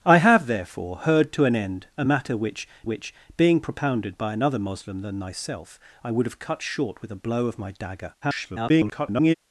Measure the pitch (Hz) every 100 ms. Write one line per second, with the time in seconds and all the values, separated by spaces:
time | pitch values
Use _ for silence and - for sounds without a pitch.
0 | 185 170 202 226 127 110 87 - 90 87
1 | 160 156 151 - 135 117 98 92 - -
2 | 135 143 - 113 110 - - - 110 110
3 | - _ _ - 170 165 156 - 143 123
4 | 101 87 110 107 139 131 98 95 - 95
5 | 101 98 92 92 - 104 80 - - -
6 | 123 113 117 - - 156 - - 120 -
7 | - 98 117 117 120 110 98 - 92 92
8 | 90 _ 143 - - 90 113 160 107 -
9 | 147 110 160 160 _